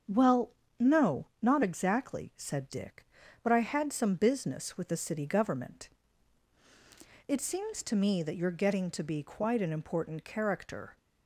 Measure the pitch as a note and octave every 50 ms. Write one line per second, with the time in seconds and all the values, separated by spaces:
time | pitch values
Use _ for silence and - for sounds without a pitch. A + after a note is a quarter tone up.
0 | _ - F#3+ A#3 C4 B3+ B3+ B3 A#3 - _ _ _ _ _ _ A#3+ B3+ D4+ D#4+
1 | C4+ F3+ C3+ - - _ _ _ - A#3 C4+ D4+ C4 F#3 E3 - - F#3 G3 F#3
2 | - - - - - - _ - - - - C#3 C3+ - - C3+ - - _ -
3 | _ _ _ - - - - _ _ A#3 A#3 A#3 A3+ - - D4 D4+ D4 - -
4 | A#3+ G3+ F#3+ D#3+ G#3 A#3 - - - D3 C3 - - - - - F3+ - E3+ E3
5 | - - E3+ D#3 D3 C#3+ - G3+ A3 - D3+ B2+ B2+ - - - - - _ _
6 | _ _ _ _ _ _ _ _ _ _ _ _ _ - - - - - - -
7 | - _ - - _ - C#4+ C4 - - - F#4 G4+ A4 G#4+ - - - A#3 G3+
8 | G3 G#3 G3+ F3 D#3+ D3+ - E3+ E3+ F3+ F3 D#3 G3+ G3 G3+ G3 F#3 F3 - -
9 | E3 D3 D#3+ D3+ C#3+ - - - G#3 A3 A#3+ A#3 G3 D#3+ D#3 D#3 D3+ - - E3
10 | D#3+ - D#3+ D#3 _ - - A3 G#3+ G#3 F3+ - - - - G2+ - - - _
11 | _ _ _ _ _